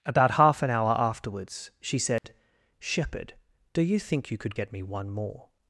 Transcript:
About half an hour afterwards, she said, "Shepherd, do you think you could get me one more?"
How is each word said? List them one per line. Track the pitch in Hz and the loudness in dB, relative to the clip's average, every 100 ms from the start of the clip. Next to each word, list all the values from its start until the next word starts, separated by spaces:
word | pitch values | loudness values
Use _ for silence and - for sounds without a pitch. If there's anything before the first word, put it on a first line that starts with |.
About | - 135 127 - | 2 4 4 8
half | 151 147 | 6 6
an | 135 | 0
hour | 117 110 113 | 2 2 2
afterwards, | 117 110 113 98 95 - - _ | 0 -2 -8 -8 -10 -14 -16 _
she | - 135 | -4 -2
said, | - 113 - - _ _ _ _ | 0 -2 -4 -20 _ _ _ _
"Shepherd, | - - 143 - - - _ _ _ | -4 -4 -2 -6 -12 -18 _ _ _
do | - | 0
you | 170 208 | 2 0
think | - 151 - | 0 -4 -2
you | 113 | -6
could | 113 | -6
get | 107 101 | -6 -8
me | 98 | -8
one | 95 101 98 | -8 -8 -6
more?" | 101 104 - - _ | -6 -6 -10 -20 _